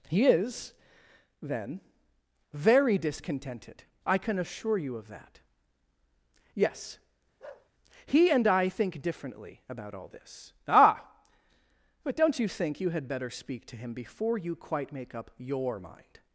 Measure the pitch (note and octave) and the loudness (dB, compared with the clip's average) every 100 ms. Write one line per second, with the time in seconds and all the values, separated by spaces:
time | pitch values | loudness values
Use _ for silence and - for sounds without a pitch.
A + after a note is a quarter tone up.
0 | - E3+ C4+ F3 A#3 - - _ _ _ | -2 4 6 6 2 -6 -14 _ _ _
1 | _ _ _ _ C#3+ B2 G#2 F3+ _ _ | _ _ _ _ -6 -6 -6 -10 _ _
2 | _ _ _ _ _ D3 E3 B3+ C#4 G3 | _ _ _ _ _ 0 4 6 4 2
3 | D#3 - - C#3 C#3 A#2+ - - - _ | 0 -4 -6 -4 -6 -10 -14 -20 -20 _
4 | - F#3+ - G3 F3 - A3 G#3 C#3+ A#2 | -2 0 0 -2 -4 -6 -2 -2 -2 -6
5 | G#2+ G2 - - _ _ _ _ _ _ | -10 -16 -18 -20 _ _ _ _ _ _
6 | _ _ _ _ _ - F#3+ - - - | _ _ _ _ _ 0 0 0 -16 -18
7 | _ _ _ _ - - _ _ _ - | _ _ _ _ -20 -20 _ _ _ -20
8 | - D4 F4 C4+ G#3+ F#3 F#3 - G3 D#3 | 0 4 6 6 4 4 2 0 -2 0
9 | C3 - C3 A2 G2 - - A#2 G#2 G2 | -4 -4 -10 -12 -16 -16 -14 -10 -10 -10
10 | E2+ - - - - _ - F#3 F#3 - | -12 -16 -18 -20 -20 _ 4 8 8 6
11 | - _ _ _ _ _ _ _ _ _ | -12 _ _ _ _ _ _ _ _ _
12 | D4 - D#4+ - G#3+ - D#3+ D3 F3+ E3 | -8 2 2 4 -2 -2 -4 -2 -2 -2
13 | B2+ C3 B2 - - B2 - A2 A#2+ A#2 | -4 -6 -6 -8 -8 -10 -8 -10 -10 -10
14 | A#2 - A3 A#3 E3+ E3 - D3+ C#3 C#3 | -12 -4 -2 -2 -4 -8 -6 -6 -6 -10
15 | B2 A#2 - - B2+ C3+ B2+ G#2 F2 F2+ | -10 -10 -12 -14 -6 -4 -2 -6 -10 -18
16 | _ - _ | _ -20 _